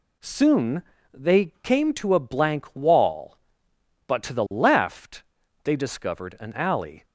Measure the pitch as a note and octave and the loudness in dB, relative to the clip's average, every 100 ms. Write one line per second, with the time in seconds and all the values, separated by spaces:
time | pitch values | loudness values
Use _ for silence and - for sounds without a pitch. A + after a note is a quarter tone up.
0 | _ _ - - D4 C4 A#2 D#3+ - _ | _ _ -14 2 4 4 0 -4 -8 _
1 | _ - C#3+ F#3+ F3+ _ - C4 D#4 - | _ -6 2 2 2 _ -2 0 0 -2
2 | G3+ F3+ B2+ C3 D3+ D3+ - C3+ D3 D#3+ | 0 0 0 -2 0 -2 -8 -2 4 4
3 | F#2+ D#2 - _ _ _ _ _ _ _ | 4 -2 -16 _ _ _ _ _ _ _
4 | - B2 - A#2+ G#2 G2+ D#3+ F3+ F2+ - | -6 -6 -4 -4 -4 0 2 2 0 -8
5 | - - _ _ _ _ - D3 C3+ - | -20 -20 _ _ _ _ -6 -4 -4 -6
6 | G2 E2+ F#2 - A2 A#2 F3 D3 D#2+ D#2+ | -8 -8 -12 -14 -14 -6 -4 -4 -6 -14
7 | _ | _